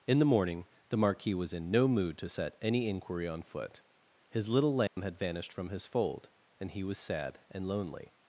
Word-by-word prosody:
In 125 +2 +7
the 155 - +8
morning 90 -10 +4 0.2
the 120 - +1
marquis 105 -1 +3
was 90 -1 -3
in 85 -1 -5
no 120 +6 +7
mood 95 - +2
to - - -7
set - - -4
any 115 +1 +2
inquiry 90 -3 -3
on 80 0 -5
foot. - - -9 0.5
His 110 -1 -2
little 135 +5 +5
lamb 105 -7 +1
had 95 -3 -5
vanished 85 -3 -3
from 95 -1 -7
his 95 -3 -6
fold, - - -1 0.3
and 95 -1 -7
he 100 -2 -6
was 95 0 -3
sad - - -4
and 95 -1 -6
lonely. 95 -5 -4
95 Hz, 210 wpm, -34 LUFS, 90-115 Hz, 0.5 s, the